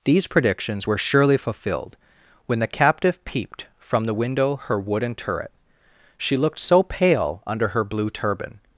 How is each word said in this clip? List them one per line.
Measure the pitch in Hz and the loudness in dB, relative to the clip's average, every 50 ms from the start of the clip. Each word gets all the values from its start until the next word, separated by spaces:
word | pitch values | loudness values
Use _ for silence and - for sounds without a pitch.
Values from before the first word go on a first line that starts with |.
| _ | _
These | 131 147 190 - | 2 2 2 2
predictions | - - 170 123 107 95 - - - 107 101 - | 2 0 2 2 2 0 0 -4 -6 -6 -4 -2
were | 107 107 | -2 -2
surely | 98 - - - 139 143 139 139 | -2 0 2 4 4 6 6 2
fulfilled, | 135 - 120 110 - - 104 87 64 - - - _ _ _ _ _ _ _ _ _ _ | 2 0 -6 -8 -6 -6 -4 -4 -4 -6 -10 -16 _ _ _ _ _ _ _ _ _ _
when | - 123 113 | -4 -2 -2
the | 113 - | -2 -4
captive | - - 147 143 156 - - 185 170 _ _ | 2 4 4 4 4 4 0 0 0 _ _
peeped | - - 135 101 - - - - _ _ | -6 -6 -6 -6 -6 -14 -20 -20 _ _
from | _ _ - - 113 110 | _ _ -2 -2 -2 0
the | 113 107 | -2 -2
window | 107 117 123 131 135 135 139 143 | -2 -2 -2 0 0 0 0 -2
her | 135 - - 117 101 | -6 -4 -2 -2 -2
wooden | 98 104 104 107 120 120 117 | -2 -2 -2 -2 -2 -4 -6
turret. | - - - 90 78 - - _ _ _ _ _ _ _ _ _ _ _ _ _ | -8 -6 -6 -6 -6 -6 -10 _ _ _ _ _ _ _ _ _ _ _ _ _
She | _ - - 139 | _ -2 0 0
looked | 131 143 156 - - | 2 2 0 0 -4
so | - - 175 180 196 | 2 4 4 4 4
pale | _ - - 185 185 160 113 85 73 78 95 _ | _ -2 0 2 4 4 2 2 -2 -4 -6 _
under | - 110 110 117 107 | -8 -2 -2 -2 0
her | - 120 | 0 -2
blue | 107 101 107 107 107 107 | -2 -2 -2 -2 -2 -4
turban. | - - - 104 101 - - - - - _ _ _ | -4 -4 -4 -4 -2 -4 -6 -12 -12 -20 _ _ _